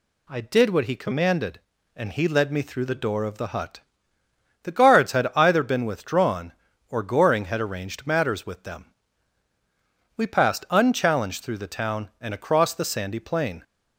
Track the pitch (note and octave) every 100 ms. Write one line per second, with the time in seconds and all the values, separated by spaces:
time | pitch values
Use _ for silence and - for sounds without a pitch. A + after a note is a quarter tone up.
0 | _ _ _ B2+ A2+ A3 A#3+ E3+ A2+ A#2
1 | - C3 F#3 F3 G2+ - _ _ _ -
2 | A2 C3+ E3 D3 C#3+ D3 C3+ C3 B2+ A2
3 | A2 G#2+ G#2+ G#2+ A#2 G#2+ E2+ - _ _
4 | _ _ _ _ _ _ - E3+ C4 G#3+
5 | C3 C3 B2 - E3 E3 C3 B2+ A#2 G2
6 | - E3 E3+ F2+ E2+ _ _ _ _ A#2+
7 | G2 B2+ F3 A2 F#2 A2+ G#2+ F#2 F#2 -
8 | C#3+ D#3+ D3+ G#2+ - F2+ - E2 B1+ _
9 | _ _ _ _ _ _ _ _ _ _
10 | _ - A3+ - B2 - - F#3 B3 A#3+
11 | E3+ D3+ G2+ F2+ - G#2+ G2 - A2 G#2+
12 | G#2 _ A#2 G#2 - D#3 E3 - - A#2
13 | G2 A2+ - E3 B2+ E2+ - _ _